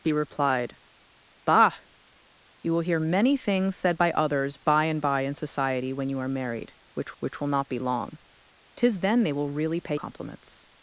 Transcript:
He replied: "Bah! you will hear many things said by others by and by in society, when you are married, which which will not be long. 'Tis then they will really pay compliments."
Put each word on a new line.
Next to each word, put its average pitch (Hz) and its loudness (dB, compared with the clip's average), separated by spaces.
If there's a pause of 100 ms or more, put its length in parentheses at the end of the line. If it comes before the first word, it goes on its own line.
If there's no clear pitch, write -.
He 156 2
replied: 139 0 (680)
"Bah! 190 6 (880)
you 165 0
will 165 2
hear 165 0
many 196 2
things 190 0
said 175 0
by 175 4
others 143 0
by 151 4
and 160 0
by 139 0
in 139 -2
society, 131 -2
when 135 -4
you 135 -4
are 131 -4
married, 131 -6 (220)
which - -6
which - -6
will 147 -2
not 139 0
be 127 -4
long. 127 -4 (560)
'Tis 226 2
then 214 2
they 165 2
will 143 -2
really 160 -2
pay 151 -4
compliments." - -10 (180)